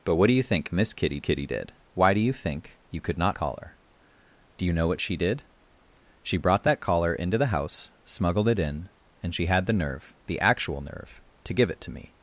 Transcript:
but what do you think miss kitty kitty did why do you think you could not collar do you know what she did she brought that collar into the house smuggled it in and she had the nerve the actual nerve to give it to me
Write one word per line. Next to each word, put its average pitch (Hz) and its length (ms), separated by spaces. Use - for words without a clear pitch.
but 85 120
what 92 120
do 123 60
you 131 100
think 85 280
miss 95 220
kitty 71 260
kitty 71 260
did 53 280
why 92 200
do 101 60
you 120 140
think - 460
you 82 100
could 73 160
not 90 200
collar - 440
do 90 80
you 87 60
know 82 160
what 87 120
she - 160
did 90 280
she - 140
brought 90 280
that 151 160
collar 85 340
into 92 240
the 135 80
house 76 440
smuggled 95 440
it 113 100
in 78 300
and 90 120
she 85 120
had 92 200
the 110 60
nerve 76 420
the 87 140
actual 87 400
nerve - 420
to 92 100
give 98 180
it - 100
to - 100
me - 320